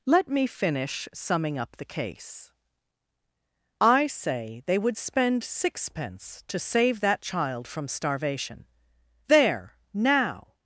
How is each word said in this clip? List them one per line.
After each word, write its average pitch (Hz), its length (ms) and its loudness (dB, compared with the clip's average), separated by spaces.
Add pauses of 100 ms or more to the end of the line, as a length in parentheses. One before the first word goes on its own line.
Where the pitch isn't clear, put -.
"Let 339 220 4
me 262 200 0
finish 139 640 -2
summing 156 440 -2
up 120 200 -6
the 147 80 -10
case. - 640 -10 (1300)
I 254 280 6
say 120 580 -6
they 185 120 2
would 220 200 0
spend 247 460 0
sixpence - 1040 -6
to - 120 -4
save 233 400 2
that 202 220 2
child 131 460 -4
from 147 200 -6
starvation 139 800 -4 (600)
there, 185 500 4 (160)
now! 233 640 0 (100)